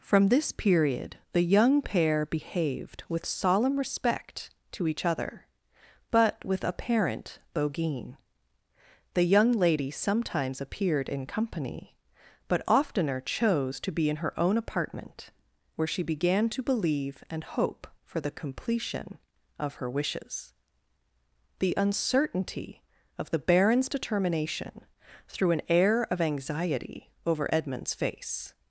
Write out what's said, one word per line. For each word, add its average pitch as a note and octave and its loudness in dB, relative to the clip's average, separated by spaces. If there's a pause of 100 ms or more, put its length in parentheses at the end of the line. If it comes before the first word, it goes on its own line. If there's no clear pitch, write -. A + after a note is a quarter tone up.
From G3 4
this C4 2
period, D#3+ 2 (140)
the F3+ 4
young A3+ 6
pair D#3 2
behaved - -4
with E3 -2
solemn A3+ 2
respect - -4 (220)
to F3 -2
each - -4
other, - -2 (640)
but A3+ 2
with F#3 -2
apparent - -2 (140)
bogeen. D3 -2 (960)
The F3 4
young G#3 6
lady E3 2
sometimes D#3+ -2
appeared D3 -2
in C3+ -4
company, - -6 (520)
but F3 0
oftener E3 0
chose D3+ 0
to F#3 -4
be D#3 0
in D3+ -2
her D#3 -4
own F#3 2
apartment, - -6 (460)
where D#3+ 0
she - -4
began F3+ 2
to A#3+ -6
believe D#3 -2
and D#3+ -6
hope - -2 (160)
for - -4
the D3 -2
completion - -6 (400)
of C#3+ -4
her B2 -4
wishes. - -6 (1040)
The F#3 2
uncertainty - -2 (360)
of E3 -6
the D#3+ 0
Baron's G#3 4
determination, F3+ -2 (460)
threw F3+ 0
an D#3+ 2
air G3 4
of F3 -2
anxiety D3+ -2 (120)
over D#3 0
Edmund's D3+ -2
face. - -6 (140)